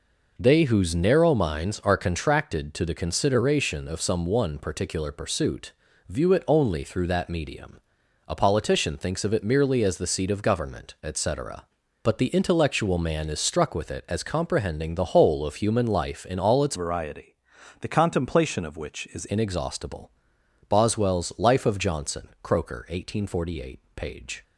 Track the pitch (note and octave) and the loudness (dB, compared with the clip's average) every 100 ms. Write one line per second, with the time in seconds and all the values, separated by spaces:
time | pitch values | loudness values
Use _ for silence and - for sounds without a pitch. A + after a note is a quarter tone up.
0 | _ _ _ - B2 D#3 D3 G#2+ F2+ E2+ | _ _ _ 2 6 6 6 4 4 2
1 | F#2 D3+ E3+ B2 D#2+ D2+ F2+ - G2+ F#2+ | 4 4 4 4 0 -2 -4 -2 2 2
2 | G2 E2+ - D3 - E2 D2 - E2+ E2 | 2 0 2 0 0 -6 -6 -4 -4 -2
3 | E2+ - C#3+ B2+ B2+ D3 - D2+ C#2 E2 | -2 0 2 2 2 0 0 -4 -6 -4
4 | - F2+ E2+ A#2 F#2 C#2+ D#2 - F#2+ E2 | -2 0 2 0 0 -4 -8 -6 -4 -4
5 | D2 - D2+ - C#3+ C2 - _ _ _ | -6 -8 -8 -2 -2 -2 -12 _ _ _
6 | - G2 F3+ F#3+ - D#3 B2+ D#2 C2+ F#2+ | -8 0 4 4 4 4 4 0 -4 -2
7 | E2+ F2 - E2+ D2+ - - - _ _ | 0 0 -2 -6 -6 -12 -18 -20 _ _
8 | _ _ - - G2+ G#2 - F#3+ F2 C#2+ | _ _ -10 2 4 4 2 0 0 -4
9 | F2+ F#2 G#2 A2 G#2 C#3 C#3 C3 G2+ F2 | -4 -2 -2 -2 2 2 2 2 0 0
10 | F2+ - F#2+ G2+ A2 F2+ C#2+ A#1+ - - | -4 -2 -2 0 0 0 -2 -10 -16 -12
11 | D2+ - - C#2+ A1+ G1+ _ _ _ _ | -8 -4 -4 -4 -8 -14 _ _ _ _
12 | A#2 - C3 F3+ G3 E3+ C#3+ - G#2 F2 | -2 0 0 2 2 4 2 2 0 0
13 | E2 D#2 D#2 D2+ - F3+ E3 F2 - C2 | 0 -2 -4 -2 -2 0 0 -2 -8 -10
14 | - E2+ - D3+ E3+ E3+ G2+ D#2 D#2+ E2 | -6 -6 -2 -4 0 0 -2 -4 -4 -4
15 | F2+ F3+ A#2 C#2+ D2+ - G#2 A2+ A#2+ F#2+ | 2 6 6 4 -4 -2 0 2 2 0
16 | D#2+ - - F#2 F#2+ C3 C#3+ F2+ E2+ F2 | -2 -8 -8 -2 2 2 2 -2 -4 -4
17 | D#2 C#2+ - _ _ - - - - - | -4 -10 -18 _ _ -20 -20 -12 0 2
18 | E3 E3 B2+ E3 D#3+ - D#2 D2+ D2 - | 4 2 2 2 2 -4 -8 -8 -10 -10
19 | - - - G#2 A2 F2 C2+ - C#2 - | -12 -12 -4 -2 0 -2 -4 -8 -10 -12
20 | - _ _ _ _ _ _ G2+ A2+ A2 | -16 _ _ _ _ _ _ 4 4 4
21 | G2 F2+ E2+ - G2+ C3 B2 G2+ G2 D#2 | 2 0 -4 2 4 4 2 0 -2 -2
22 | C#2+ - - _ - F2+ - A#1+ - F2 | -6 -10 -12 _ 0 0 0 -12 -8 -8
23 | - G#2+ G2 F2+ E2+ D#2+ C2 C#2 _ - | -4 -6 -4 -4 -4 -6 -10 -14 _ -10
24 | - - B1+ - _ | -10 -10 -12 -14 _